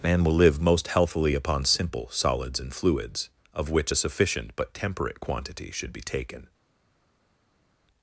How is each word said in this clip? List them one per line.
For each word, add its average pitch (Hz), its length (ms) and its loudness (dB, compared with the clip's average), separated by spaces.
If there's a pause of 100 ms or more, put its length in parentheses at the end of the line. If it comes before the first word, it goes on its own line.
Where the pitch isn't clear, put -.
Man 87 200 4
will 80 100 4
live 82 260 8
most 85 280 4
healthily 80 480 2
upon 69 320 -2
simple - 440 -2
solids 64 480 -2
and 65 140 -8
fluids, 62 560 -2 (240)
of 76 160 -4
which 78 240 0
a - 60 -2
sufficient - 600 -2
but - 200 -6
temperate 92 480 -6
quantity - 500 -8
should - 220 -10
be - 80 -12
taken. - 460 -8 (1500)